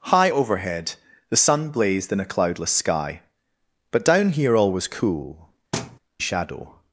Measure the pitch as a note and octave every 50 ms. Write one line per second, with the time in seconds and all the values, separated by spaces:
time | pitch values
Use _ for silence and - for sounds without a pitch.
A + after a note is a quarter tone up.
0 | - - G3 F#3 F#3 F#3 B2+ C#3 C3 A2 G#2 F#2 F#2+ F#2 F2 E2+ E2 - - _
1 | _ _ _ _ _ _ A2 - - - D3 D3 D#3 D3+ D3 A#2 G#2+ G2 F#2+ F#2+
2 | F#2+ - G2+ G2 F#2+ - - G2+ F2+ F2 F2 F2 E2+ - - - - - E2+ D#2
3 | D2+ D2 D2 D#2 _ _ _ _ _ _ _ _ _ _ _ _ _ _ - A#2
4 | - E3 E3 F#3+ G#3 G3+ D3+ D3+ C#3+ B2+ A#2 A2 G#2 G2 F#2 F#2 - - - -
5 | A#2+ G#2+ F2 D2+ C#2 C#2 D2+ D#2+ E2 _ _ _ _ _ - - - - - _
6 | _ _ _ _ - - G2 F2 E2+ - - - - - - _ _ _